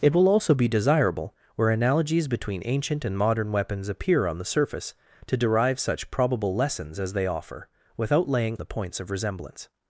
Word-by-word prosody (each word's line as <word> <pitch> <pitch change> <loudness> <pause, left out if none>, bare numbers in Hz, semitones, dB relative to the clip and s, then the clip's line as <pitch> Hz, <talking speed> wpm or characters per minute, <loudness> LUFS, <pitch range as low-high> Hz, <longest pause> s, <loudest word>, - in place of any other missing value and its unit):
It 145 0 +6
will 180 +2 +7
also 200 -5 +5
be 125 -3 +3
desirable, 110 -2 +2 0.2
where 110 0 +3
analogies 150 +8 +2
between 105 -7 -4
ancient 140 +4 -2
and 100 -4 -3
modern 110 +1 +1
weapons 100 -1 -2
appear 105 - +1
on 85 -1 -3
the 90 - -8
surface, 145 +6 -1 0.3
to 130 - 0
derive 120 +2 +2
such - - -2
probable 125 -7 0
lessons 105 - -2
as 95 -1 -4
they 95 -2 0
offer, 90 - -7 0.3
without 145 +10 +2
laying 115 -4 0
the - - -8
points 95 -5 -6
of 95 - -9
resemblance. 100 -2 -6
115 Hz, 180 wpm, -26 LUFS, 100-140 Hz, 0.3 s, will